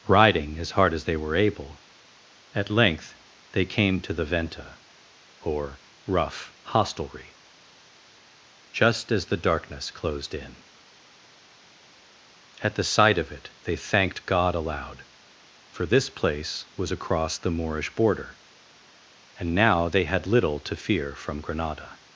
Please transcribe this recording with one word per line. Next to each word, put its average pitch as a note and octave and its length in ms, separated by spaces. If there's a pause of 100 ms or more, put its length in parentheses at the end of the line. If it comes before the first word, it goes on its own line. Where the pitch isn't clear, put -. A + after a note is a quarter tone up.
Riding F2 500
as E2 140
hard F2+ 240
as D#2 80
they E2 120
were D#2 200
able, D2+ 480 (720)
at G2+ 160
length G#2 440 (360)
they F#2+ 140
came F#2 360
to - 120
the E2 120
venta, E2 520 (640)
or D2 400 (280)
rough E2 560
hostelry, - 760 (1300)
just - 400
as G2+ 160
the G2+ 100
darkness E2 540
closed D2 420
in. C2 220 (2000)
At G#2 120
the G2+ 80
sight G#2 360
of D#2+ 120
it - 200 (120)
they F2 120
thanked F#2+ 500
God F2+ 300
aloud, D2+ 500 (640)
for - 160
this A#2 240
place - 560 (100)
was F2 160
across D#2+ 460
the F#2 140
Moorish D#2+ 420
border, G#2 460 (1000)
and E2+ 160
now F#2 340
they F2+ 180
had F2+ 200
little F2+ 360
to - 140
fear D2 380
from D2+ 280
Granada. D#2+ 580 (160)